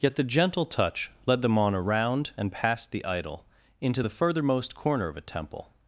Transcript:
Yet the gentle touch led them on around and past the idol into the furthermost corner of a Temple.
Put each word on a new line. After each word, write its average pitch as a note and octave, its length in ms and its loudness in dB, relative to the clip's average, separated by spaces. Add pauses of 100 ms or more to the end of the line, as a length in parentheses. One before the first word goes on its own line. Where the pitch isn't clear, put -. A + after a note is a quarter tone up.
Yet C#3 140 2
the D3 80 0
gentle E3 420 2
touch - 460 -2 (160)
led B2+ 160 4
them A2 160 4
on G2+ 160 4
around A2 600 0
and G2+ 160 -2
past A#2 380 -2
the - 160 -6
idol E2 400 -4 (340)
into B2+ 220 0
the A2+ 100 0
furthermost C#3+ 640 0
corner B2+ 360 -2
of D2 80 -8
a D#2 40 -10
Temple. - 520 -10 (160)